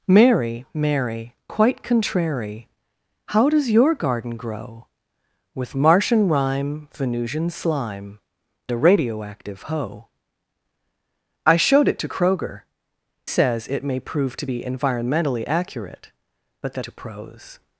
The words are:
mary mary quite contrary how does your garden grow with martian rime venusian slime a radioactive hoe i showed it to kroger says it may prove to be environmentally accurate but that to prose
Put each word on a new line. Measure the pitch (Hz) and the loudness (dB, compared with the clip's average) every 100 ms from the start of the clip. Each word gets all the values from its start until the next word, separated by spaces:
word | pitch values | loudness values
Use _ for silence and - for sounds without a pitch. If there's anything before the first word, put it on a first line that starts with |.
| - | 6
mary | 196 254 190 117 117 127 | 6 6 4 0 -6 -8
mary | 151 151 143 123 113 113 _ - | -4 0 0 -2 -4 -10 _ -10
quite | - 220 - | 2 2 2
contrary | - 233 - 185 165 139 104 107 - _ _ _ _ _ - | 0 0 2 -2 -2 -2 -6 -8 -14 _ _ _ _ _ -2
how | 208 277 | 2 4
does | 302 269 | 2 4
your | 214 285 | 4 4
garden | 311 143 120 117 | 2 -2 -2 -4
grow | 117 117 107 113 113 - _ _ _ _ _ _ | -8 -6 -8 -10 -14 -20 _ _ _ _ _ _
with | 135 123 | -8 -6
martian | 135 151 180 - 226 196 | 2 4 4 4 2 4
rime | 147 135 135 143 151 147 | 2 0 -2 -4 -6 -12
venusian | - 131 120 120 147 170 | -6 -2 -2 -4 -4 -4
slime | - 170 151 113 101 101 101 _ _ _ _ - | -4 -4 -2 -4 -6 -10 -16 _ _ _ _ -6
a | 120 | 2
radioactive | 151 190 123 110 104 101 - 95 | 4 4 0 -4 -8 -10 -12 -10
hoe | - 156 107 110 - _ _ _ _ _ _ _ _ _ _ _ _ _ - | -6 -4 -4 -10 -18 _ _ _ _ _ _ _ _ _ _ _ _ _ 2
i | 170 | 2
showed | - 277 220 | 4 4 4
it | - | 0
to | 143 | -6
kroger | - 180 185 117 107 _ _ _ _ _ _ | 0 0 0 -4 -8 _ _ _ _ _ _
says | - - 135 117 - | -4 0 2 0 -2
it | 135 | -4
may | 139 127 | -2 -4
prove | - 151 135 - | -4 -2 -2 -4
to | |
be | 131 120 | -6 -4
environmentally | - 127 139 123 120 151 151 123 - | -4 -2 0 0 0 0 0 -2 -2
accurate | 160 180 123 98 - - _ _ _ _ _ | -2 -2 -8 -10 -12 -20 _ _ _ _ _
but | 139 | -6
that | 131 | -6
to | 123 | -10
prose | - 117 104 110 110 - - _ | -12 -12 -12 -14 -16 -20 -20 _